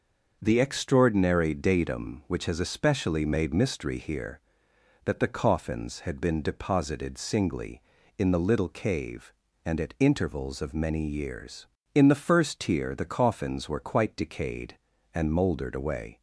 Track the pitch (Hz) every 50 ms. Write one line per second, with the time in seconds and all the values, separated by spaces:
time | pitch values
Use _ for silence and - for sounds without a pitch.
0 | _ _ _ _ _ _ _ _ - 107 113 120 135 139 - - - - 135 127
1 | 127 123 101 101 92 90 87 87 82 80 76 73 85 95 95 87 80 73 65 58
2 | 57 55 58 - _ _ 87 82 - - 85 80 85 - - - - 151 143 -
3 | - - 80 78 76 76 73 78 80 71 71 90 127 135 - - - 71 64 64
4 | - - 78 65 57 52 62 - _ _ _ _ _ _ _ _ _ _ _ _
5 | _ - 104 - 127 - - - - 117 92 82 - - 67 57 58 60 - -
6 | - 87 78 65 87 85 82 78 71 - - _ - - 98 90 76 73 76 64
7 | 67 67 65 - - - - 110 98 87 - 60 57 53 58 - _ _ _ _
8 | _ _ _ - 101 95 90 85 85 98 117 104 92 82 _ - - 110 92 76
9 | 65 58 58 53 - - _ _ _ _ _ _ _ 82 82 78 80 71 - _
10 | 135 139 147 - 95 73 71 71 65 67 67 - 78 71 71 78 80 80 80 80
11 | 78 76 73 73 73 65 62 53 - - - - - _ _ _ _ _ _ 147
12 | 139 139 143 139 - - 170 170 156 - - _ - - 92 71 65 65 67 -
13 | 85 - - - 127 117 107 - 73 65 65 69 - - 78 71 - - - 120
14 | 110 104 _ - 82 - - - 78 64 58 60 60 58 - _ _ _ _ _
15 | _ _ _ 85 80 78 78 85 95 95 82 65 67 62 62 65 67 76 69 60
16 | 55 55 57 _